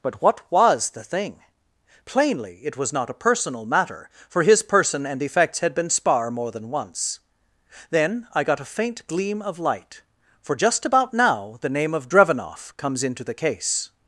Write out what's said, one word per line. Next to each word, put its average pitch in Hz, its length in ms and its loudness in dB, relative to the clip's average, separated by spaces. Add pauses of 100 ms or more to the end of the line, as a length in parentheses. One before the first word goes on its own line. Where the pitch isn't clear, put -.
"But 120 200 -6
what 208 200 2 (100)
was 175 400 4
the 113 120 -18
thing? 180 380 -6 (640)
Plainly 143 580 -2
it 147 120 -6
was 127 160 -2
not 135 180 -4
a - 40 -10
personal 156 520 -2
matter, 139 440 -2 (200)
for 175 140 2
his 208 200 6
person 160 420 2
and 135 160 -6
effects 151 380 0
had 165 160 -2
been 170 140 -2
spar 123 420 0
more 120 200 -4
than 110 200 -10
once. 117 480 -6 (680)
Then 170 440 0
I 147 100 0
got 143 160 0
a 139 60 -12
faint 233 420 -6
gleam 202 340 -4
of 190 180 -8
light; 135 420 -4 (400)
for 147 140 -2
just 214 300 0
about 262 280 2
now 120 480 0
the 143 80 -4
name 151 240 -2
of 135 160 -6
Drevenoff 143 680 2
comes 135 260 -4
into 127 200 -4
the 113 100 -8
case." - 560 -4 (200)